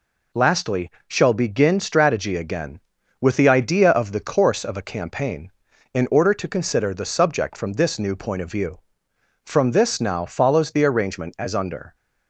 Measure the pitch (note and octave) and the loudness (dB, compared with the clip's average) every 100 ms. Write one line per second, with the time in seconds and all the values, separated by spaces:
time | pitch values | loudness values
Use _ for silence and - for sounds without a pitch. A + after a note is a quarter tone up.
0 | _ _ _ A#2 C3 F3 - F#2+ F2 _ | _ _ _ 2 2 2 -2 -4 -6 _
1 | _ - C3 A2 A#2+ G2+ D3+ F#3+ - D#3+ | _ 2 2 4 -2 2 2 2 0 2
2 | D3+ A2+ G#2 F2 E2 F2 D2+ D2+ _ _ | 2 0 -4 -6 -4 -8 -8 -14 _ _
3 | _ _ B2+ B2+ C#3 C3 A#2+ F3+ F#3 C#3 | _ _ 0 4 4 4 2 4 4 4
4 | G#2+ G2+ - - F#3 - B2+ G2 - A2 | 0 -6 -2 2 2 0 -8 -10 -10 -10
5 | F2 - C#3 D#2 F2 _ _ _ _ B2+ | -8 -6 -6 -6 -12 _ _ _ _ -2
6 | B2+ C#3+ F3 G#3 - F#3+ E3+ B2 G#2 F#2+ | 2 4 4 0 -4 -6 -2 -2 -2 -6
7 | G2 - E3+ - D2 - G2 G#2 E3 - | -6 0 0 0 -6 -6 -6 -2 -2 -2
8 | G2+ F#2+ - F#2 E2+ G#2+ F2+ - _ _ | -4 -4 -6 -6 -6 -4 -6 -8 _ _
9 | _ _ _ _ - D#3 B2+ C#3+ A#3 - | _ _ _ _ -2 0 2 2 0 -2
10 | A2 F2 E2+ - C3 D#3 D3+ D3 D3 A#2 | -4 -4 -6 0 2 2 0 0 2 2
11 | F#2+ F#2 E2 - A#2+ G2+ F#2 E2 - _ | -2 -6 -12 -10 -6 -4 -4 -8 -14 _
12 | _ _ | _ _